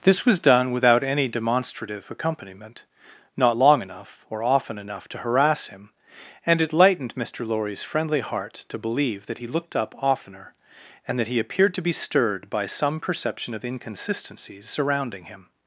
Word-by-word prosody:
This 190 +4 +6
was 230 -8 +5
done 125 -3 +5
without 125 0 +5
any 135 0 +1
demonstrative 115 -3 -3
accompaniment, 110 -8 -7 0.5
not 120 -3 +4
long 145 +4 +7
enough, 95 +1 -15
or 110 0 -6
often 120 -3 +1
enough 100 -1 -10
to - - -9
harass 140 +6 +2
him; 100 +1 -18 0.6
and 165 -1 +4
it 160 0 0
lightened 170 -8 +4
Mister 120 0 -4
Lorry's 110 -3 -3
friendly 155 -2 -1
heart - - -6
to - - -6
believe 115 -3 -2
that - - -7
he 120 - -9
looked 165 +6 -5
up 110 - -2
oftener, 100 -8 -3 0.5
and 125 - -2
that 115 -1 -1
he 125 -1 0
appeared 190 - +2
to 185 - -3
be 175 0 0
stirred 105 - 0
by 100 0 -3
some 145 +7 -1
perception 160 -8 -4
of 110 - -9
inconsistencies 110 -3 -5
surrounding 140 -9 -1
him. 95 +1 -17
125 Hz, 170 wpm, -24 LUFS, 110-145 Hz, 0.6 s, long